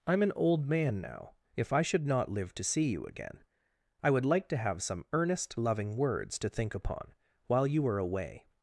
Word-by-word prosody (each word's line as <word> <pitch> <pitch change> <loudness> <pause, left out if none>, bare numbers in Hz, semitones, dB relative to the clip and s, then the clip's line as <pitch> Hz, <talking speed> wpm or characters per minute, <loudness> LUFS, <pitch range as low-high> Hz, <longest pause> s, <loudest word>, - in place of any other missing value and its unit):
I'm 185 +4 +4
an 200 - +4
old 165 -4 +3
man 145 -10 +1
now, 85 - -11 0.2
if - - -2
I - - +5
should 165 -2 +1
not 130 -6 +1
live 100 -3 -4
to - - -7
see 155 +9 +2
you 105 - -3
again, - - -12 0.6
I 145 - +5
would 130 -1 +3
like 170 +7 +3
to 160 - -1
have 100 -6 -2
some 95 -4 -4
earnest, 175 +1 0
loving 110 -2 -1
words 140 -2 -1
to 110 - -2
think 110 -1 -4
upon - - -7 0.3
while 130 +3 +4
you 145 0 +2
are 100 -4 +1
away." 95 -1 -5
130 Hz, 210 wpm, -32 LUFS, 105-155 Hz, 0.6 s, I